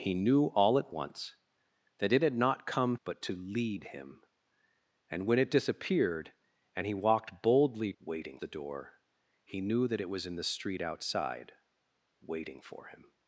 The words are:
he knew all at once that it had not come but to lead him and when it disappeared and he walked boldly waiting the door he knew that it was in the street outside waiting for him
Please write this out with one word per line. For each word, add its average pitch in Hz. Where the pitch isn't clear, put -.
he 95
knew 127
all 104
at 139
once -
that 101
it 131
had 143
not 127
come 123
but -
to -
lead 98
him 67
and 90
when 117
it 131
disappeared 110
and 92
he 104
walked 104
boldly 117
waiting 80
the 78
door 71
he -
knew 110
that 113
it 90
was 92
in 87
the 85
street 92
outside 76
waiting 78
for -
him -